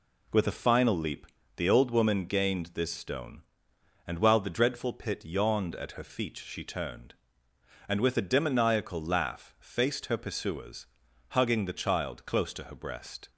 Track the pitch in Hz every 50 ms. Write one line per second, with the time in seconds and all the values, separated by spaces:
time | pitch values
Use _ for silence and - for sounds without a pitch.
0 | _ _ _ _ _ _ - 110 101 101 - - - 123 117 123 127 120 101 82
1 | 78 78 71 - - - _ _ _ _ _ - 87 90 107 127 135 120 117 117
2 | 113 110 104 98 90 90 101 98 98 98 95 90 82 - - 85 85 - - -
3 | - - 73 64 60 57 58 69 - _ _ _ _ _ _ _ _ _ _ _
4 | _ - 87 82 98 110 113 110 95 101 82 - 117 123 123 - - 127 120 -
5 | - 113 101 - - 85 85 95 104 110 110 104 95 87 - - 73 - - -
6 | 90 - - - 110 85 - - - - - 82 76 - - 92 85 71 62 58
7 | 58 - - _ _ _ _ _ _ _ _ _ _ _ - - - - 101 104
8 | 113 127 120 117 101 87 123 139 160 156 135 123 113 113 113 107 104 - 92 82
9 | 78 82 90 87 78 62 - - - - _ _ - - - - 123 143 143 -
10 | - - 123 110 - 104 - - - 101 82 69 60 60 55 - - _ _ _
11 | _ _ _ _ _ _ - 131 127 117 120 110 101 90 87 - - 101 92 85
12 | 73 67 62 - - - - 113 87 - - - 78 - 78 65 - 71 62 60
13 | - - - - - - _